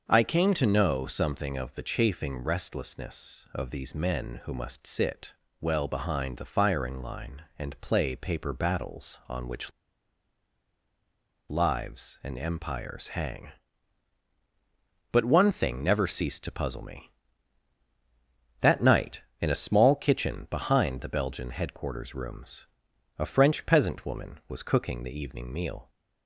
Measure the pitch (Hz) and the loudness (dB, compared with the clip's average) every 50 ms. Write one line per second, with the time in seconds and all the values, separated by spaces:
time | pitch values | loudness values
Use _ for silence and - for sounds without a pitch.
0 | _ - - 117 113 - - 170 185 202 190 - 135 107 101 104 101 82 69 65 | _ 4 4 4 4 4 2 2 2 2 4 4 4 4 6 4 4 4 2 0
1 | 65 64 - - 87 76 71 - 73 71 69 65 64 64 - - 71 - - - | -2 -2 0 0 0 0 0 -2 -4 -4 -4 -4 -6 -6 -8 -8 -6 -4 0 2
2 | 117 110 90 - - 69 67 64 62 76 85 90 - - - 71 64 - - - | 2 2 2 -2 -4 -4 -4 -4 -2 -2 0 0 0 -2 -2 -2 -4 -4 -4 -4
3 | 62 58 - - - - - - - - - - 67 62 73 69 65 - - 73 | -6 -6 -4 -4 -4 -4 -6 -8 -10 -10 -6 -6 -6 -4 -6 -4 -4 -4 -4 -2
4 | 82 92 87 65 57 55 58 - - - 67 62 58 - - - - - - - | -2 0 0 -2 -4 -6 -10 -10 -8 -8 -6 -6 -4 -4 -4 -4 0 0 2 2
5 | 107 65 - _ - - - _ _ _ _ _ - 80 80 76 71 69 71 69 | 2 0 -2 _ -14 -14 -14 _ _ _ _ _ -2 0 0 0 0 -2 -4 -4
6 | 73 85 78 71 67 67 62 - 65 - - 101 101 104 90 73 64 64 65 65 | -2 -2 -2 -2 -2 -4 -6 -8 -12 -4 0 2 2 4 2 0 -2 -4 -6 -6
7 | 64 - 107 101 107 - 69 71 - _ _ - 73 69 - - - - 113 101 | -8 -8 -8 -10 -10 -12 -12 -14 -18 _ _ -8 -8 -8 -8 -10 -4 0 2 2
8 | 78 67 65 - - - 85 80 - 71 65 - 82 87 92 87 - 50 - - | 2 0 -2 -4 -4 -4 -4 -2 -2 -6 -4 -2 0 0 0 -2 -4 -8 -8 -6
9 | - - - - _ - 64 62 62 62 60 - - - _ _ _ _ _ _ | -6 -6 -6 -6 _ -8 -8 -6 -4 -6 -6 -6 -8 -12 _ _ _ _ _ _
10 | _ _ _ _ _ _ _ _ _ _ _ _ _ _ _ _ _ _ _ _ | _ _ _ _ _ _ _ _ _ _ _ _ _ _ _ _ _ _ _ _
11 | _ _ _ _ _ _ _ _ _ _ 71 82 85 80 69 60 53 50 55 - | _ _ _ _ _ _ _ _ _ _ 0 2 2 2 2 0 -4 -6 -6 -4
12 | - - - - - 69 64 64 69 85 85 78 - 78 67 60 53 50 50 - | -4 -4 -4 -6 -8 -8 -6 -4 -4 -4 -4 -4 -4 -6 -6 -6 -6 -8 -4 -4
13 | - - - 87 78 65 57 - - - - _ _ _ _ _ _ _ _ _ | -4 -4 -2 -4 -4 -4 -6 -10 -14 -18 -20 _ _ _ _ _ _ _ _ _
14 | _ _ _ _ _ _ _ _ _ _ _ _ _ _ _ _ _ _ _ _ | _ _ _ _ _ _ _ _ _ _ _ _ _ _ _ _ _ _ _ _
15 | _ _ - 120 107 120 135 175 202 208 185 - - 67 60 64 69 85 104 104 | _ _ 2 4 4 6 6 6 6 6 4 2 0 -2 0 0 2 2 4 4
16 | 95 - - - 87 71 - - - - - - 76 65 - 55 52 50 50 - | 4 2 2 0 2 0 0 0 -2 -2 -2 -2 -4 -2 -4 -6 -10 -10 -12 -14
17 | - - _ _ _ _ _ _ _ _ _ _ _ _ _ _ _ _ _ _ | -16 -20 _ _ _ _ _ _ _ _ _ _ _ _ _ _ _ _ _ _
18 | _ _ _ _ _ _ _ _ _ _ _ - - 135 160 - - 131 117 69 | _ _ _ _ _ _ _ _ _ _ _ 4 4 4 4 6 6 6 6 6
19 | 50 - - - - _ _ _ - 78 69 - - - 104 104 113 131 143 - | 2 -2 -12 -18 -18 _ _ _ 0 2 4 2 4 4 6 8 8 8 6 4
20 | - - 131 - - 71 57 50 50 - - 73 - - 135 135 98 69 65 64 | 2 2 2 2 0 -2 -4 -4 -8 -6 -6 -6 0 2 4 4 4 2 0 -4
21 | - 69 - 73 65 67 65 - 64 62 64 - 87 78 _ - - 69 62 57 | -6 -2 -2 -2 -2 -2 -4 -6 -8 -8 -4 -4 -4 -6 _ -8 -6 -6 -6 -6
22 | 57 - - 65 62 58 53 53 57 - - - - _ _ _ _ _ _ _ | -8 -8 -6 -6 -6 -6 -8 -8 -6 -6 -6 -6 -10 _ _ _ _ _ _ _
23 | _ _ _ - 76 - - - 135 151 151 - - - 165 151 113 90 65 - | _ _ _ -6 -6 0 4 6 6 6 4 0 2 4 4 4 4 2 -2 -4
24 | - 73 58 55 50 50 - - _ _ 69 - - - - 123 - - 65 60 | -6 -6 -6 -6 -8 -10 -14 -16 _ _ -8 -8 -2 0 0 0 0 -2 -6 -4
25 | 60 64 65 73 73 64 - 60 62 62 65 82 90 73 50 50 - _ _ _ | -6 -6 -6 -6 -8 -6 -8 -8 -8 -6 -4 -4 -4 -4 -6 -8 -14 _ _ _
26 | _ _ _ _ _ | _ _ _ _ _